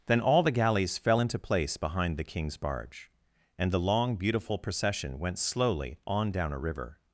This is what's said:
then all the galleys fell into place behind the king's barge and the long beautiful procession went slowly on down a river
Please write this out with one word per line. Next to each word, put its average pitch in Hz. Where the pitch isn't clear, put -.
then 117
all 139
the 160
galleys 113
fell 117
into 117
place 85
behind 82
the -
king's 78
barge 67
and 92
the 92
long 110
beautiful 104
procession 92
went 90
slowly 87
on 104
down 85
a 69
river 71